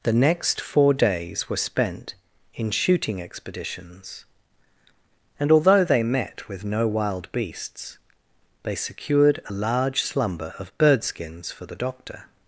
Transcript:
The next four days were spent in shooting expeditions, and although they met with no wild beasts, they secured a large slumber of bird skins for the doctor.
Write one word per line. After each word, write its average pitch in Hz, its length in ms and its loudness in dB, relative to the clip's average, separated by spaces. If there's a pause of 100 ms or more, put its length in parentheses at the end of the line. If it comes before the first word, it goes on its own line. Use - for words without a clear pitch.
The 113 100 2
next 139 460 2
four 143 360 4
days 90 520 0
were 101 100 -4
spent - 580 -4 (400)
in 110 160 -4
shooting 117 500 0
expeditions, 90 1040 -12 (1120)
and 147 120 2
although 180 320 6
they 143 180 2
met 117 480 -2
with 98 160 -8
no 107 220 0
wild 104 440 -2
beasts, - 680 -8 (640)
they 107 100 -4
secured 143 680 2 (100)
a - 20 -4
large 120 520 -2
slumber 92 540 -2
of - 220 -12
bird 147 240 6
skins 82 480 -10
for - 160 -12
the 95 80 -12
doctor. - 540 -8 (180)